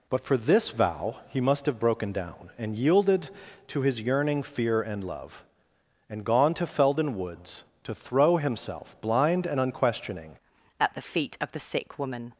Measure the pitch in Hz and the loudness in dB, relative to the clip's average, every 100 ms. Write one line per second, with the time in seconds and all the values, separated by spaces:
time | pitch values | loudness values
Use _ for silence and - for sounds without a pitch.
0 | _ 127 - 131 113 208 - 117 95 78 | _ -4 2 0 4 2 2 2 0 2
1 | 92 - - 135 127 139 - 117 117 113 | -6 -8 -6 0 2 2 0 2 0 2
2 | 104 98 87 - 87 - 110 107 139 190 | -2 -4 -8 -12 -20 -8 -6 0 4 4
3 | 190 190 160 - - - - 147 135 117 | 4 0 -2 -16 -20 -20 -6 0 0 0
4 | 110 135 147 147 131 - 117 113 110 101 | 0 0 2 -2 -4 -2 2 2 0 -6
5 | 95 73 69 - _ _ _ _ _ _ | -6 -8 -12 -18 _ _ _ _ _ _
6 | _ 110 104 117 147 165 170 - 139 143 | _ -8 0 4 4 2 -4 2 4 4
7 | 156 104 90 85 87 - - _ - 110 | -2 -2 -6 -8 -14 -16 -20 _ -12 -10
8 | - 131 151 170 143 113 - 82 - - | -2 4 4 4 0 -4 -6 -10 -12 -8
9 | 107 117 151 180 175 139 127 - 123 113 | 0 2 4 2 0 0 -2 2 0 0
10 | - 90 78 73 _ _ _ _ 143 - | -8 -10 -10 -20 _ _ _ _ 0 0
11 | - 170 147 - 147 156 - 143 - - | -6 -4 -4 -6 -8 -6 -4 -4 -6 -8
12 | 131 120 120 | -6 -6 -10